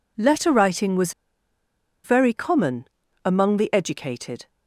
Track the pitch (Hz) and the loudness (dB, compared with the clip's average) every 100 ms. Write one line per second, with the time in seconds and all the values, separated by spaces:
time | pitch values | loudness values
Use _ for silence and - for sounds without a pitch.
0 | _ - 226 294 349 247 196 180 196 185 | _ -2 0 2 2 4 2 0 -2 0
1 | 180 - _ _ _ _ _ _ _ _ | -2 -6 _ _ _ _ _ _ _ _
2 | - 254 254 226 - 339 156 123 - _ | 0 2 2 0 0 0 0 -4 -12 _
3 | _ _ 190 185 196 208 214 196 170 147 | _ _ -2 0 2 0 0 -2 -2 -8
4 | 139 120 - 120 - _ | -8 -10 -10 -14 -14 _